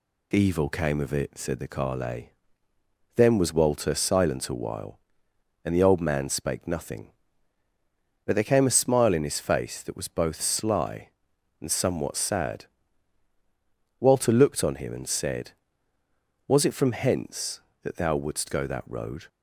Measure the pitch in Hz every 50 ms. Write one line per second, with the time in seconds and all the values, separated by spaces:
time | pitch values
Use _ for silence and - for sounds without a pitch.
0 | _ _ _ _ _ _ - 101 101 98 85 80 76 71 - - 80 76 76 73
1 | 71 - 73 71 69 - _ - - - 67 60 69 67 - 71 67 65 65 64
2 | 62 60 60 60 - _ _ _ _ _ _ _ _ _ _ _ _ _ _ _
3 | _ _ _ - 117 117 120 104 87 80 80 80 78 76 76 - - 78 73 -
4 | - - 98 95 92 78 65 67 - - 67 60 58 55 55 53 50 50 - _
5 | _ _ _ _ _ _ _ _ _ _ _ _ _ 85 85 87 95 95 95 82
6 | 85 78 71 69 69 67 - - _ 71 65 - _ 80 85 80 - - 65 53
7 | 52 - _ _ _ _ _ _ _ _ _ _ _ _ _ _ _ _ _ _
8 | _ _ _ _ _ - 101 104 107 - 139 135 135 127 - - - - 127 123
9 | 120 107 90 80 76 73 - - - - 85 65 60 60 - - - - - -
10 | 90 - _ - 85 80 80 - - - - - - 110 107 90 69 53 53 53
11 | - _ _ _ _ _ _ _ _ _ _ _ - 80 - - - 92 90 80
12 | 71 69 - - - - 107 95 76 58 52 - - _ _ _ _ _ _ _
13 | _ _ _ _ _ _ _ _ _ _ _ _ _ _ _ _ _ _ _ _
14 | 117 131 135 131 - - 113 120 143 - - - - 78 67 67 67 58 58 62
15 | 67 - - - - 73 64 60 62 - _ _ _ _ _ _ _ _ _ _
16 | _ _ _ _ _ _ _ _ _ - 127 143 151 139 - - 143 127 117 -
17 | - 131 92 65 50 - - - - - - - _ _ _ _ _ - - -
18 | 87 80 78 73 69 76 73 - - - - 73 69 67 67 62 - - 58 58
19 | 57 55 64 85 - - _ _